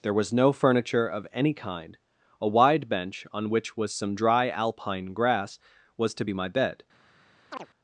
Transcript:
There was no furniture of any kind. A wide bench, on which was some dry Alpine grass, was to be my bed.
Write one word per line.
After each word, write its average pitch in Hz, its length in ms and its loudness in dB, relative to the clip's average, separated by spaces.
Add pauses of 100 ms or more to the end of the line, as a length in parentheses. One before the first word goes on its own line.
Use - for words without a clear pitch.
There 107 120 -2
was 104 200 0
no 127 180 6
furniture 123 560 2
of 95 240 -8
any 143 220 0
kind. 90 440 -10 (440)
A 110 60 -2
wide 123 420 4
bench, 95 420 -4
on 107 180 -4
which 113 280 -2
was 107 160 -4
some 101 220 -4
dry 113 340 2
Alpine 98 640 -6
grass, 110 460 0 (360)
was 113 200 0
to 117 100 -4
be 101 100 -2
my 92 160 -4
bed. 110 340 -2 (1000)